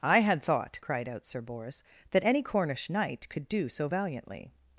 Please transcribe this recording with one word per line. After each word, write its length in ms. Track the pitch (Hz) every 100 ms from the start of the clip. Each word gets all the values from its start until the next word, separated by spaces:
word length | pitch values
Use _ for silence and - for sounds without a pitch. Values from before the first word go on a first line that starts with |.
"I 160 | 147 202
had 220 | 208 165
thought," 400 | - 135 - -
cried 280 | - 131 120
out 160 | 113
Sir 160 | - 127
Bors, 420 | 117 117 117 - - - _
"that 140 | 185
any 180 | 220 277
Cornish 480 | 262 208 165 131 -
knight 360 | 185 185 123 -
could 200 | 160 143
do 200 | 214 135
so 200 | - 147
valiantly." 680 | 185 196 127 - 95 123 _ _